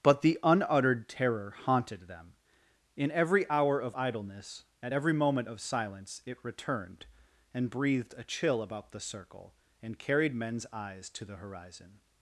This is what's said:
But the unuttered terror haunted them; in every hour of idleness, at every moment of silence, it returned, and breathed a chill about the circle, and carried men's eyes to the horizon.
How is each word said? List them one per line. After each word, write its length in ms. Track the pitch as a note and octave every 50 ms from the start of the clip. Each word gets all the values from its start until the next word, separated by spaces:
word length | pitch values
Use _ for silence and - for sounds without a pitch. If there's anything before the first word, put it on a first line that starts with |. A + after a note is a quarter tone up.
| -
But 180 | C#3+ C#3+ C#3+
the 180 | - D#3+ E3 -
unuttered 680 | - D#3+ E3+ G3 G3 - D#3 C#3 B2+ C3 B2+ A#2 A2
terror 440 | - - - B2+ B2 A#2 G#2+ G2+ G2+
haunted 560 | - - - - C3 B2+ A#2 - G#2+ F2 F2+
them; 260 | F2 F#2 E2 E2 F2 - _ _ _ _ _ _ _ _ _ _ _ _
in 160 | - C#3 D3+
every 380 | D3+ E3+ E3+ D#3+ F#3+ G3+ F3+ -
hour 320 | D3 D3 D3 C#3+ C#3 C#3
of 160 | A#2 B2 -
idleness, 720 | B2+ C3 B2+ A2 A2 G2+ G2 G2 G2+ - - - - - _ _ _
at 120 | - B2
every 220 | C3 C#3+ C#3+ E3 D#3+
moment 340 | D3+ D3 C#3+ C#3 B2+ A#2
of 140 | A2 A#2 G#2
silence, 640 | - - C3+ A#2+ A2 G#2 G2 G2 G2 - - - _
it 180 | B2+ B2 - -
returned, 640 | A#2+ A2 - - - C3+ A2 F#2 F2 F#2 - - - - - - _ _ _ _ _ -
and 160 | B2 B2+ A#2
breathed 460 | A#2+ B2 C#3 C#3 C#3 B2+ A2 - -
a 60 | B2+ A#2+
chill 400 | - - - - D#3+ C3 A2+ G#2+
about 280 | G2 A2 G#2 - _
the 80 | - G#2
circle, 540 | - - - G2+ F2+ _ - G2 F#2 G2 _ _ _ _ _ _ -
and 160 | A2+ A2 _
carried 340 | - - C#3 D3 D#3 D3+ B2+
men's 320 | A#2 A2+ A2+ A#2 A#2 - - -
eyes 380 | A2 G#2 G2+ F#2+ F#2+ F#2 -
to 140 | _ - A2+
the 100 | G2 G#2
horizon. 640 | F2+ G#2 G2+ G2 F2+ F2 F2+ F2 - - F2+ G#2 G2+ _ _ _ _